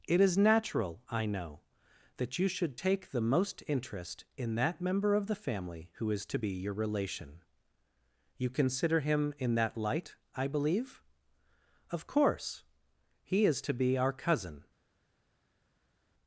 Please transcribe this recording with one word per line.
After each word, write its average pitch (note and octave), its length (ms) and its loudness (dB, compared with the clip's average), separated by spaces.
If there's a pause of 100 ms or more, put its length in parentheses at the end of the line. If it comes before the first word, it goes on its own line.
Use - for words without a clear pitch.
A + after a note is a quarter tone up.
"It F3+ 140 4
is F#3+ 180 4
natural, G3+ 680 2
I A2+ 180 -2
know, F2 340 -4 (560)
that B2 220 -4
you F#3 100 2
should D#3 300 -2
take F#3+ 340 0
the A#2+ 120 0
most C#3 460 2
interest B2 560 -4 (120)
in A#2 200 -4
that D3 240 0
member F#3+ 360 0
of G3+ 100 0
the G3+ 100 -2
family F2+ 580 -6
who A2 160 -2
is G#2 160 -2
to - 120 -4
be G#2+ 140 -2
your F#2+ 240 -4
relation. G2 680 -4 (960)
You B2+ 120 -2
consider C#3+ 500 2
him D3 380 0
in A#2+ 180 0
that A2+ 220 0
light, A2+ 400 -2 (180)
I C3+ 120 -2
believe?" D3+ 540 -2 (920)
"Of E3 160 -6
course. - 580 0 (580)
He G#3 220 2
is D3+ 180 2
to C#3 100 -2
be B2+ 240 2
our C3 160 2
cousin." F#2+ 520 -2 (1600)